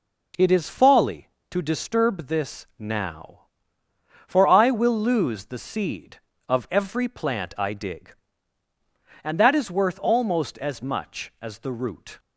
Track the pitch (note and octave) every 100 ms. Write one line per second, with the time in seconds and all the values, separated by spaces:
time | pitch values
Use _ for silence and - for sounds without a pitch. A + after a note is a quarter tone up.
0 | _ _ _ - F#3 F3+ - - C4 C4+
1 | B2 D#2 _ _ _ F3+ D3+ D#3 - A#3
2 | A3+ F#3 B2+ D#3+ C#3 - - _ G#2+ A2
3 | F#2 D#2 - - _ _ _ _ _ _
4 | _ _ _ F#3 F#3+ F#3 A#3+ A3+ A#3+ A3
5 | A3 B3 D3+ G#2+ - B2 - A3 F#3+ F#2
6 | - - _ _ - B2+ - F#3+ G3 -
7 | - - D3 A2+ F2+ - G2+ G2+ G2+ E2
8 | - _ _ _ _ _ _ _ _ _
9 | _ - D3+ D#3+ A#3 D4 A#3 F3+ F#3+ -
10 | E3 A#3+ A3+ E3+ D3 - C#3+ C3+ C3+ A#2
11 | D#2 - - _ A#2 G2+ C3 A#2 B2 E2+
12 | - - _